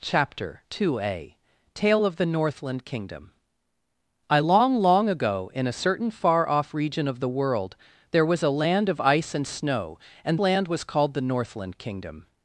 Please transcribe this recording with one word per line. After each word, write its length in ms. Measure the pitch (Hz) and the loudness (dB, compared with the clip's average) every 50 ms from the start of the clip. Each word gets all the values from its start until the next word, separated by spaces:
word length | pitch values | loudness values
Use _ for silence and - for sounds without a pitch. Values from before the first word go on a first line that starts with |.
| - | -4
CHAPTER 600 | - - 156 143 - - - 107 80 67 - _ _ | 0 0 0 0 0 -4 -10 -10 -10 -10 -14 _ _
two 280 | - - 214 175 135 107 | -6 -2 -2 0 0 0
A 380 | 98 104 95 85 73 - _ _ _ _ _ _ _ _ _ | -2 -4 -4 -6 -10 -14 _ _ _ _ _ _ _ _ _
TALE 320 | - 202 208 214 220 214 | -2 2 2 4 4 2
OF 80 | 196 165 | 0 0
THE 100 | 165 185 | 0 -2
NORTHLAND 600 | 165 160 160 156 156 - - - 131 127 131 _ | 0 0 0 0 -2 -2 -4 -8 -6 -6 -8 _
KINGDOM 480 | - - 113 98 90 85 71 76 73 _ _ _ _ _ _ _ _ _ _ _ _ _ _ _ _ _ _ _ _ | -8 -8 -8 -8 -10 -12 -14 -14 -20 _ _ _ _ _ _ _ _ _ _ _ _ _ _ _ _ _ _ _ _
I 80 | 151 147 | 2 2
Long, 380 | 147 165 185 208 240 262 262 | 4 6 4 6 6 4 2
long 300 | 233 196 180 180 196 220 | 4 4 6 6 6 4
ago, 440 | 214 185 139 127 110 98 95 92 98 - | 2 0 0 0 0 0 -2 -6 -6 -4
in 140 | 135 127 | -4 -2
a 60 | 123 117 | -2 -4
certain 360 | - - 185 190 - 233 226 | 0 -2 -2 0 0 -4 -6
far 400 | - - - 175 165 165 165 - | -6 0 0 2 2 2 2 2
off 240 | 147 147 143 - - | 0 0 0 -2 -4
region 340 | 156 151 151 139 165 151 | -4 -4 -2 -2 -2 -2
of 120 | 139 127 123 | -2 -2 -2
the 100 | 131 127 | -4 -4
world, 460 | 127 135 139 135 127 107 95 95 - _ - - _ _ _ _ | -2 -2 0 0 0 -2 -2 -6 -10 _ -20 -20 _ _ _ _
there 160 | - 165 156 | 2 2 4
was 160 | 160 175 160 | 4 2 2
a 80 | 170 147 | 2 0
land 400 | 139 147 156 165 180 202 220 196 | 2 2 2 2 2 2 2 0
of 100 | 170 - | -2 2
ice 360 | 117 135 143 160 160 - - | 2 4 4 4 0 -2 -4
and 100 | 151 139 | -4 -4
snow, 540 | - - - - 147 135 113 90 78 80 _ - - - - _ | -4 -6 -6 -2 -2 -2 -2 -4 -6 -10 _ -20 -20 -20 -8 _
and 140 | 151 165 160 | -2 0 2
land 300 | 202 185 185 196 196 165 | 2 2 2 2 0 -2
was 160 | 175 156 - | -4 -6 -6
called 300 | - - 151 147 147 135 | -2 0 0 0 2 0
the 80 | 143 | -4
Northland 560 | 127 131 131 123 117 - - 110 95 92 87 _ | -2 0 0 -2 -2 -4 -6 -10 -10 -10 -10 _
Kingdom. 480 | - 120 98 95 92 85 78 78 - _ _ _ | -10 -10 -8 -8 -10 -12 -14 -14 -20 _ _ _